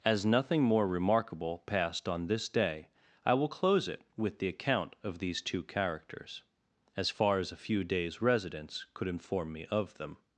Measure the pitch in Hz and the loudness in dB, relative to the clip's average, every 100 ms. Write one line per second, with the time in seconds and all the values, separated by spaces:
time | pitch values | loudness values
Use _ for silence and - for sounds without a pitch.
0 | 113 107 104 120 139 160 123 110 98 90 | 4 4 4 4 4 2 6 4 4 2
1 | 92 113 113 80 82 87 - 101 85 85 | 4 2 0 -6 -6 -6 -2 0 0 -2
2 | - 87 85 110 - 120 95 78 78 _ | -4 -4 0 -2 0 0 0 -2 -12 _
3 | _ _ - 131 147 - 185 196 - - | _ _ 2 2 0 0 2 2 0 -10
4 | _ - 107 - 95 - - 120 80 - | _ -4 -4 -2 -6 -4 0 0 -2 -8
5 | 104 85 92 85 - 95 80 101 95 80 | -10 -6 -6 -4 -4 -6 -4 -2 -2 -4
6 | - - - - _ _ _ _ _ - | -10 -16 -14 -18 _ _ _ _ _ -4
7 | 92 - 104 98 90 85 - 107 87 92 | -4 2 2 4 0 -8 -2 -2 0 -2
8 | 85 - 117 120 92 80 78 - - - | -2 0 2 2 -2 -10 -10 -12 -14 -6
9 | 92 87 - 95 80 80 82 107 95 - | -4 -4 -4 -4 -4 -8 -2 -2 -2 -8
10 | 78 - _ | -12 -12 _